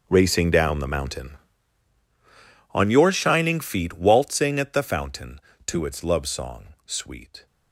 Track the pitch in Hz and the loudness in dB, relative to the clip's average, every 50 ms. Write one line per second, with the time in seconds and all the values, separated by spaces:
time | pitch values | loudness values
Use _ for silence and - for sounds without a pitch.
0 | _ _ 87 92 92 87 - 87 85 85 82 82 80 76 76 71 69 67 73 71 | _ _ 4 4 4 4 2 0 2 4 4 2 2 2 -2 -4 -4 -4 -4 -6
1 | 69 65 - 69 64 62 69 - _ _ _ _ _ _ _ _ _ _ _ _ | -6 -6 -10 -12 -14 -14 -18 -20 _ _ _ _ _ _ _ _ _ _ _ _
2 | _ _ _ _ _ _ _ - - - _ _ _ _ - 95 98 104 113 135 | _ _ _ _ _ _ _ -20 -20 -20 _ _ _ _ -2 -2 0 4 6 6
3 | 165 190 190 - - - 160 165 165 165 165 165 - - - 95 85 85 - 82 | 6 6 2 0 0 2 2 2 0 0 -2 -4 -6 -6 -6 -4 -4 -6 -8 0
4 | 90 101 107 123 143 - - - 151 143 143 143 139 - - 143 135 - - 76 | 4 6 6 6 4 0 -2 -2 -2 0 0 -2 -4 -2 -2 -4 -2 -2 -4 -4
5 | 71 65 - - 65 62 65 - _ _ _ _ - - - 87 78 71 - - | -4 -8 -10 -14 -14 -16 -16 -20 _ _ _ _ -12 -6 -4 -4 -4 -4 -8 -8
6 | - 82 87 80 69 69 - - 65 62 62 52 50 - - _ _ - - - | -2 -2 -2 -2 -2 -6 -8 -8 -10 -12 -12 -16 -20 -20 -20 _ _ -10 -10 -10
7 | - - 67 62 - _ _ - _ _ _ _ _ _ | -10 -12 -16 -16 -18 _ _ -20 _ _ _ _ _ _